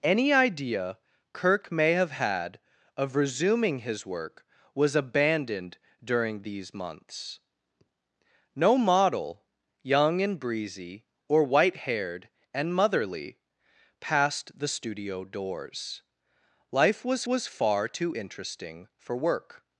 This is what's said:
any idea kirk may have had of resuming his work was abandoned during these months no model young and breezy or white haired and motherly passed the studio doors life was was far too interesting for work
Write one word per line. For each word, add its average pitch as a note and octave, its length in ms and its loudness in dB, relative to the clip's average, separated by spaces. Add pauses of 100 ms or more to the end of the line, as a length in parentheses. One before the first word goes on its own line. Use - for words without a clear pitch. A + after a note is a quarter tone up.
any A#3 300 4
idea C#3 640 0 (360)
kirk G3 380 2
may D#3+ 220 4
have F3+ 180 2
had G2 480 -4 (380)
of C3+ 180 -4
resuming D3 640 2
his A2 260 -6
work E2+ 400 -8 (280)
was C#3+ 220 2
abandoned C#3 800 0 (260)
during A2+ 380 -2
these G2+ 320 -10
months - 640 -12 (1160)
no F#3+ 220 6
model F3+ 680 2 (400)
young D3 380 4
and G3 180 -2
breezy G#2 680 -8 (220)
or D#3 160 4
white D3 340 4
haired F#2 520 -6 (240)
and D#3 200 -2
motherly B2+ 640 0 (640)
passed - 580 0
the C#3 100 -4
studio G2+ 560 -6
doors F#2+ 800 -8 (680)
life D#3 340 2
was B3+ 220 -2
was B3 180 0
far G#2+ 440 0
too E3+ 260 -4
interesting F#2 720 -12 (100)
for B2 200 -8
work C#3 460 -4 (160)